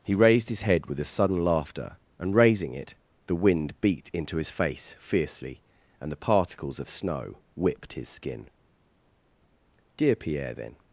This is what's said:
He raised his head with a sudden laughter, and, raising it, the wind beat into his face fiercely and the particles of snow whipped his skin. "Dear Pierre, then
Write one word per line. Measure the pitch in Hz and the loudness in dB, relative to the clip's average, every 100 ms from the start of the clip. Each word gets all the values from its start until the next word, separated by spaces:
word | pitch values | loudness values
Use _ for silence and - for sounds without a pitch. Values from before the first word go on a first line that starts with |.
He | - | 0
raised | 98 113 120 113 | 4 6 6 2
his | 110 | -4
head | 104 87 - | 2 2 2
with | 71 | -6
a | |
sudden | 73 - 98 90 | -4 0 2 2
laughter, | 87 80 76 - 55 - _ _ | 2 2 -2 -10 -12 -14 _ _
and, | 92 | 0
raising | 104 117 104 78 | 6 6 4 -2
it, | 65 - - _ _ - | -8 -12 -18 _ _ -4
the | |
wind | 87 98 82 76 - | 4 4 4 0 0
beat | 104 78 - | 0 0 -6
into | 85 78 82 | -6 -4 -4
his | 76 | -4
face | - 85 65 - - | -2 -2 -2 -10 -12
fiercely | - 90 71 - 65 64 _ _ _ _ | -2 -2 -2 -6 -12 -14 _ _ _ _
and | 76 | -10
the | 76 | -6
particles | - 104 87 - 71 65 | 2 2 2 -6 -8 -8
of | 71 | -10
snow | - 98 71 50 50 _ | -6 -4 -4 -8 -14 _
whipped | - 87 - - | -2 -2 -2 -10
his | - 60 | -10 -10
skin. | - 69 57 62 _ _ _ _ _ _ _ _ _ _ _ _ _ _ - | -10 -10 -10 -14 _ _ _ _ _ _ _ _ _ _ _ _ _ _ 0
"Dear | 147 | 2
Pierre, | 113 - 73 65 | 2 -2 -4 -6
then | 58 57 62 _ | -8 -12 -14 _